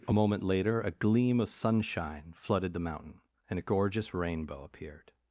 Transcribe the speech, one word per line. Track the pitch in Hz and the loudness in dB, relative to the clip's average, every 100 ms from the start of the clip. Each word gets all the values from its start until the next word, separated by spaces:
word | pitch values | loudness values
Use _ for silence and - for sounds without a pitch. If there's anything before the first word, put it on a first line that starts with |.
| - | 4
A | |
moment | 104 107 104 | 4 4 2
later | 95 95 101 113 | 2 2 2 0
a | 104 | -2
gleam | - 107 117 123 123 | 0 4 4 4 2
of | 104 | 0
sunshine | - 113 113 107 - 78 76 80 | -2 0 2 0 -4 -6 -8 -14
flooded | 85 - 101 92 | -16 0 0 2
the | 85 | -2
mountain | 85 76 78 - _ _ _ | -4 -6 -10 -20 _ _ _
and | 90 | -6
a | |
gorgeous | - 98 101 107 107 | 0 2 2 0 -4
Rainbow | 90 87 82 76 71 | -4 -2 -2 -6 -10
appeared. | 69 - 78 73 - _ _ | -14 -14 -14 -16 -20 _ _